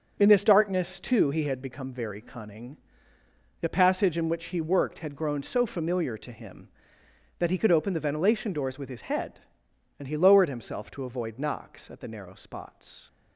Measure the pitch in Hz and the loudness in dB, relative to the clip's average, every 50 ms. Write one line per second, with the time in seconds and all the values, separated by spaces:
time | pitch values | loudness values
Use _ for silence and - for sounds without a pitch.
0 | _ _ _ _ 202 208 208 190 - 220 202 208 208 - 190 185 175 - - - | _ _ _ _ 6 8 8 6 8 6 6 6 6 4 0 -2 -2 -2 -8 -10
1 | - - 254 226 165 139 143 160 147 147 135 127 131 131 - 139 131 135 123 127 | -2 0 4 4 4 4 2 0 0 0 -2 -4 -6 -10 -8 -6 -8 -8 -4 -4
2 | 117 107 98 107 - - - 120 107 107 101 107 120 123 147 _ _ _ _ _ | -4 -4 -6 -8 -12 -12 -12 -12 -12 -10 -10 -12 -12 -12 -14 _ _ _ _ _
3 | _ _ _ _ _ _ _ _ _ _ _ _ - 165 - 185 185 185 185 - | _ _ _ _ _ _ _ _ _ _ _ _ -4 -2 2 4 4 4 4 4
4 | 208 180 147 170 165 160 165 165 - - 180 170 156 156 185 185 147 117 - - | 0 0 2 0 0 0 -2 -4 -4 -6 -4 -4 0 2 2 2 2 0 -4 -8
5 | - 151 143 - 160 151 147 143 139 - - 247 240 - - 180 160 165 180 185 | -8 -8 -6 -4 -4 -2 -2 -4 -6 -2 0 0 0 0 -2 -4 -2 0 0 0
6 | 165 131 110 107 - 127 117 - 120 95 101 101 104 - _ _ _ _ _ _ | 0 -2 -4 -6 -10 -14 -12 -12 -12 -12 -12 -14 -18 -20 _ _ _ _ _ _
7 | _ _ _ _ _ _ _ _ 175 165 185 180 - 190 175 156 - 202 185 156 | _ _ _ _ _ _ _ _ 0 0 2 2 4 4 4 4 2 0 -4 -2
8 | 143 147 147 151 165 202 233 - - 226 170 147 135 131 131 - 139 117 127 113 | -2 -2 -2 2 2 2 2 2 -2 -4 -4 -2 -4 -4 -4 -6 -8 -8 -8 -10
9 | - - 277 262 - - - - _ _ _ _ _ _ _ _ _ _ _ _ | -6 -4 -4 -4 -4 -6 -10 -20 _ _ _ _ _ _ _ _ _ _ _ _
10 | 143 127 151 151 175 190 202 202 185 143 131 120 - - 123 101 107 - - - | -6 -6 0 4 6 8 8 8 6 4 0 -8 -6 -6 -6 -6 -6 -8 -8 -8
11 | 131 127 117 127 113 113 110 120 147 151 123 - - - - - - - - - | -8 -6 -4 -4 -4 -4 -4 -4 -4 -4 -4 -4 -8 -16 -16 -18 -16 -16 -14 -12
12 | - 113 110 107 95 90 95 - - - - 104 87 - _ _ - - - - | -10 -10 -8 -10 -12 -12 -14 -18 -14 -10 -10 -10 -10 -10 _ _ -18 -18 -16 -18
13 | - - _ _ _ _ _ | -20 -20 _ _ _ _ _